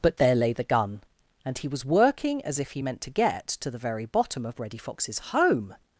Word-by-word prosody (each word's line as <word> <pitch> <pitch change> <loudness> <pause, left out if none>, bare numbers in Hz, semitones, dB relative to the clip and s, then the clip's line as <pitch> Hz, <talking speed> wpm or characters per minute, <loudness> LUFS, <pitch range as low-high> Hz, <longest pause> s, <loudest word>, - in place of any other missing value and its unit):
But 170 - +3
there 125 0 +6
lay 120 -1 +3
the 125 +1 -3
gun, 105 -4 0 0.4
and 130 -1 -5
he 145 - -6
was 140 -2 -5
working 275 - +4
as 145 -1 -2
if 140 - -5
he 140 - -6
meant 130 -3 -5
to - - -7
get 220 - +1
to 140 - -3
the 120 - -10
very 115 -2 -5
bottom 130 - 0
of 115 +2 -9
Reddy 115 0 -8
Fox's - - -5
home! 100 -3 +3
125 Hz, 230 wpm, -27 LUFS, 115-145 Hz, 0.4 s, there